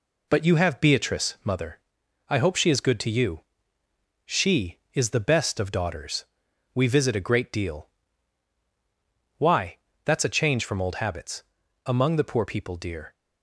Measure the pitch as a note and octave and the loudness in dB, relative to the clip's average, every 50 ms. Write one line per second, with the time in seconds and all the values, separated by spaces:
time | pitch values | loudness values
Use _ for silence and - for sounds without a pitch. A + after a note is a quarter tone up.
0 | _ _ _ _ _ _ D3 D3+ D#3 E3+ F3 D3+ F#3 F3 C3+ - - D3+ C#3 A2+ | _ _ _ _ _ _ 0 2 4 4 4 4 4 2 0 2 4 4 4 4
1 | - - G2 D#2+ - - - _ _ A2 F#2+ F2 E2 D#2+ - _ _ _ _ _ | 2 -2 -4 -4 -4 -6 -8 _ _ -4 -4 -2 -4 -10 -12 _ _ _ _ _
2 | _ _ _ _ _ _ D3 B2+ C3 F#3 F#3 - - F#3 C#3+ A#2+ - C3 B2 G#2+ | _ _ _ _ _ _ 0 2 2 2 0 2 2 2 2 2 2 0 0 0
3 | - A#2+ G#2+ B2 B2+ G2 E2 D#2 _ _ _ _ _ _ _ _ _ _ _ _ | -2 -4 0 0 0 -2 -2 -8 _ _ _ _ _ _ _ _ _ _ _ _
4 | _ _ _ _ _ - - - - G3 F#3+ C3+ F#2+ F2 - _ _ _ _ C#3+ | _ _ _ _ _ -6 -4 0 2 2 2 2 0 -4 -10 _ _ _ _ -2
5 | B2 G#2+ - B2 G2+ - D#3 E3 - - - - G#2 F#2+ - F#2+ F2 E2+ D#2 D2+ | -2 0 -2 -2 2 2 2 2 2 -2 -4 -4 -6 -4 -2 -4 -4 -4 -6 -8
6 | D2 D2 - - - _ _ _ _ _ _ _ _ _ _ B2+ C3 B2 A#2 D3 | -10 -10 -10 -10 -10 _ _ _ _ _ _ _ _ _ _ 0 0 4 4 2
7 | C3 B2+ G#2 G#2 F2+ - A#2+ A#2+ - _ - A2 G2 F2 D2+ D2+ - _ _ _ | 2 2 -2 -2 0 2 0 0 0 _ -4 -4 -4 -4 -6 -10 -14 _ _ _
8 | _ _ _ _ _ _ _ _ _ _ _ _ _ _ _ _ _ _ _ _ | _ _ _ _ _ _ _ _ _ _ _ _ _ _ _ _ _ _ _ _
9 | _ _ _ _ _ _ _ _ C#3 E3 F3 C3 F#2+ F2 - _ _ _ _ _ | _ _ _ _ _ _ _ _ 2 4 4 2 0 -4 -12 _ _ _ _ _
10 | _ - D#3 - - C3 - - D#3 D3+ C3+ A#2 - - G#2+ F#2+ F#2 F#2 F2+ - | _ -2 0 0 0 -2 0 0 0 2 0 0 -2 -4 -4 -2 -2 -4 -4 -4
11 | A2+ G#2 F2 E2 - - - - _ _ _ _ _ _ _ _ _ - B2 B2 | -6 -6 -6 -8 -12 -12 -14 -14 _ _ _ _ _ _ _ _ _ -2 0 2
12 | C3 D#3 E3 D3+ C#3+ - - A#2+ G2+ - - G#2+ - - F2+ E2+ - F2 E2+ D#2+ | 2 2 2 0 -2 0 0 -2 -2 -2 -6 -8 -8 -8 -12 -8 -8 -10 -10 -10
13 | D2+ - _ _ _ _ _ _ | -12 -16 _ _ _ _ _ _